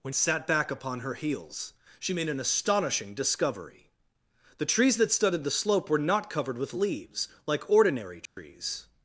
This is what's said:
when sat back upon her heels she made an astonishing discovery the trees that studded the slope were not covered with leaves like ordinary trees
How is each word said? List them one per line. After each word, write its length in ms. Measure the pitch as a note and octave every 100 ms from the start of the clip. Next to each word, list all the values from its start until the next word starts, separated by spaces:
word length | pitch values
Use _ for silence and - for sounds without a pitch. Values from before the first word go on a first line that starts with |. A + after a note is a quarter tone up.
when 120 | C3+
sat 320 | C3 - D#3+
back 260 | - D#3 D3
upon 280 | C3 C3 B2+
her 160 | B2+
heels 580 | B2+ D3+ A#2+ D#2+ - - _ _ -
she 140 | -
made 160 | F3 D#3+
an 100 | C#3
astonishing 720 | B2 - - G3+ D#3 - G2+
discovery 760 | G2+ - - D3+ G2+ D2+ - _ _ _ _ _ _ _ _
the 80 |
trees 320 | D3 - C4 A3
that 140 | A3
studded 320 | - G3+ E3+
the 80 | C#3+
slope 380 | - G#3 G3+ -
were 80 | D3+
not 320 | D3+ G#3 -
covered 280 | E3 C3 A#2+
with 160 | C3+
leaves 540 | A#2+ G#3 B2 E2+ - - - -
like 220 | D3 -
ordinary 520 | G#3 G3+ C3 G2 F2
trees 640 | - - D2+ F2 - - - _